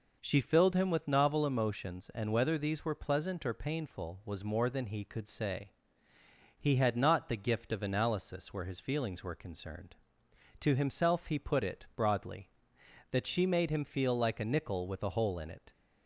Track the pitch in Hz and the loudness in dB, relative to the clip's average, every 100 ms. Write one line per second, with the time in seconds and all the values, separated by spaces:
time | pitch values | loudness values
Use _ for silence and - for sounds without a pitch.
0 | _ _ - 143 - 160 185 180 190 165 | _ _ 0 0 4 4 6 4 2 0
1 | - 139 143 151 147 123 110 104 101 90 | 2 4 4 2 0 2 0 -2 -6 -8
2 | - 117 107 113 131 160 151 156 156 151 | -10 -4 0 2 2 2 -2 -2 -4 -6
3 | - 147 170 180 127 110 147 160 156 - | -2 -2 0 -4 -4 -4 -4 -4 -6 -6
4 | 85 92 104 101 104 107 123 135 113 107 | -8 -8 -8 -6 -2 0 0 -2 -4 -6
5 | 101 113 107 - 104 92 101 _ _ _ | -6 -8 -6 -4 -2 -4 -8 _ _ _
6 | _ _ - - - _ 147 131 127 117 | _ _ -20 -20 -20 _ 2 4 4 4
7 | 139 165 - 113 104 113 - 107 101 98 | 2 2 0 -4 0 0 0 -4 0 0
8 | 117 104 - 87 - 101 90 90 - 147 | 0 0 -6 -10 -8 -6 -6 -6 -4 -2
9 | 117 98 92 82 - 78 82 80 95 - | -2 -6 -8 -8 -10 -12 -12 -12 -16 -20
10 | _ _ _ _ - - 151 131 139 - | _ _ _ _ -20 -2 0 2 0 2
11 | 170 170 - 147 - 143 98 - - - | 2 2 -2 -6 0 0 0 -6 -14 0
12 | 107 101 - 95 - _ _ _ - - | 2 2 -2 -12 -14 _ _ _ -20 -20
13 | _ 127 - - 185 175 170 151 143 139 | _ -2 0 0 2 2 2 -2 -2 0
14 | 127 123 113 - 107 151 - 92 90 95 | 2 4 2 0 0 0 0 -2 -2 -2
15 | 101 113 107 87 78 - - _ _ _ | -2 0 0 0 -6 -12 -18 _ _ _